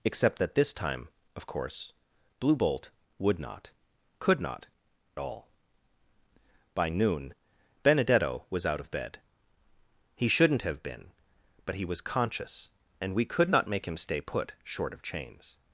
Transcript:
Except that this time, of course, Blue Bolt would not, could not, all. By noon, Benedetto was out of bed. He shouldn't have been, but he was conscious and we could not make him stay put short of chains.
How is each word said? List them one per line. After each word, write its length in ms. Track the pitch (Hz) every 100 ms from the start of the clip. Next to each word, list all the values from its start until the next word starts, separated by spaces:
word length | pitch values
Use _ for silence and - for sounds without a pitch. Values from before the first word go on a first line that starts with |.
Except 360 | 107 - 117 -
that 160 | 90
this 180 | - 143
time, 340 | - 76 64 - _ _
of 100 | -
course, 480 | - 73 65 - - _ _ _ _ _
Blue 160 | 135
Bolt 340 | 147 90 67 - _ _ _
would 200 | 95 90
not, 300 | 60 101 - _ _ _ _ _
could 220 | - 175
not, 260 | 73 50 - _ _ _ _ -
all. 300 | 95 110 - _ _ _ _ _ _ _ _ _ _ _ _
By 140 | - 82
noon, 460 | 85 110 78 69 - _ _ _ _
Benedetto 640 | 139 151 123 117 71 64 -
was 160 | 92 85
out 140 | 76
of 100 | -
bed. 280 | 71 58 - _ _ _ _ _ _ _ _ _ -
He 120 | 120
shouldn't 340 | - 160 131
have 200 | 90 71
been, 240 | - 58 - _ _ _ _ _ -
but 100 | 90
he 80 |
was 160 | 90 85
conscious 720 | - 127 117 - - - - _ _ _
and 140 | 95
we 100 | 95
could 240 | 117 - 175
not 200 | 147 -
make 180 | 101 -
him 80 | 80
stay 240 | - 76
put 340 | - 107 - -
short 300 | - - 80
of 100 | -
chains. 540 | - 82 62 50 - - _